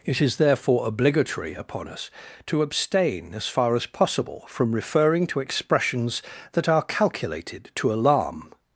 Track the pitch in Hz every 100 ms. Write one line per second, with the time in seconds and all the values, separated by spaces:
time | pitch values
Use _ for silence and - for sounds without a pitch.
0 | - 131 143 - 151 135 - 123 117 107
1 | 131 151 135 - 80 - - - 80 82
2 | - - - - - 151 147 - - 190
3 | 170 90 - 107 - - 120 117 - -
4 | 139 - - - - - 120 113 - 156
5 | 156 170 175 139 135 - - 156 - 123
6 | 117 - - - - - 165 160 - -
7 | 208 - 87 80 - - - - 127 110
8 | 127 143 76 78 76 - _